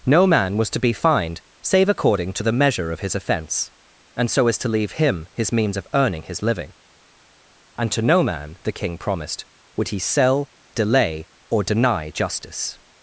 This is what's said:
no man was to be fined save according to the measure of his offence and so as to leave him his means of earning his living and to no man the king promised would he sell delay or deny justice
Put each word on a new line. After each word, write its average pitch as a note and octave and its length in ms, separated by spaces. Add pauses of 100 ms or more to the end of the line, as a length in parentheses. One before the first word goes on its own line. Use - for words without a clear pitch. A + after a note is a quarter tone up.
no D#3+ 200
man G#2+ 320
was A2 140
to - 80
be A#2+ 140
fined G2+ 480 (220)
save F#3+ 240
according G2+ 460
to - 100
the A2+ 120
measure B2 360
of E2 120
his G2 160
offence - 560 (420)
and A#2+ 160
so B2+ 160
as A2+ 100
to - 120
leave A2 240
him G#2 400
his - 180
means A2 240
of G2+ 180
earning A2 300
his - 180
living G2 300 (1040)
and A#2 140
to A#2 100
no D#3+ 220
man D#2 400
the - 80
king E2+ 260
promised E2+ 480 (300)
would G#2+ 140
he G2 100
sell C3+ 500 (240)
delay G#2 540 (220)
or G#2 160
deny G#2 460
justice - 680 (240)